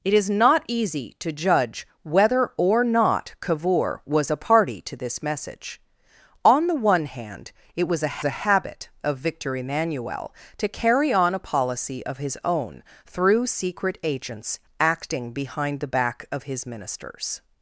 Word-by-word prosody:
It 195 Hz, +2 st, +3 dB
is 210 Hz, -1 st, +4 dB
not 245 Hz, +9 st, +6 dB
easy 185 Hz, -, -3 dB
to 165 Hz, -, -4 dB
judge 150 Hz, -7 st, +1 dB
whether 215 Hz, +10 st, +4 dB
or 215 Hz, +7 st, +4 dB
not 230 Hz, -2 st, +2 dB
Cavour 175 Hz, +1 st, 0 dB
was 150 Hz, +1 st, 0 dB
a 155 Hz, -, +1 dB
party 225 Hz, -2 st, +4 dB
to -, -, -9 dB
this 125 Hz, -2 st, -6 dB
message. 150 Hz, -2 st, -6 dB, 0.6 s
On 310 Hz, -, +7 dB
the 340 Hz, -6 st, 0 dB
one 185 Hz, -7 st, +4 dB
hand 120 Hz, -7 st, -11 dB, 0.2 s
it 175 Hz, -, +1 dB
was 170 Hz, -3 st, -1 dB
a 150 Hz, -2 st, -3 dB
a 145 Hz, -2 st, -2 dB
habit 200 Hz, -2 st, +1 dB
of 145 Hz, -1 st, -1 dB
Victor 140 Hz, -2 st, -4 dB
Emmanuel 140 Hz, 0 st, -4 dB, 0.3 s
to 210 Hz, -, -1 dB
carry 240 Hz, +7 st, +2 dB
on 180 Hz, -2 st, +4 dB
a 190 Hz, -, -7 dB
policy 125 Hz, 0 st, -2 dB
of 135 Hz, -, -7 dB
his 140 Hz, -2 st, -5 dB
own 135 Hz, -, -2 dB, 0.2 s
through 205 Hz, +7 st, +3 dB
secret 185 Hz, -3 st, -2 dB
agents 125 Hz, -7 st, -5 dB, 0.2 s
acting 155 Hz, -6 st, 0 dB
behind 140 Hz, +1 st, -4 dB
the 145 Hz, -3 st, -6 dB
back 125 Hz, -2 st, -1 dB
of 140 Hz, -1 st, -5 dB
his 135 Hz, -3 st, -6 dB
Ministers. 115 Hz, -6 st, -7 dB
155 Hz, 155 wpm, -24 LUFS, 135-200 Hz, 0.6 s, On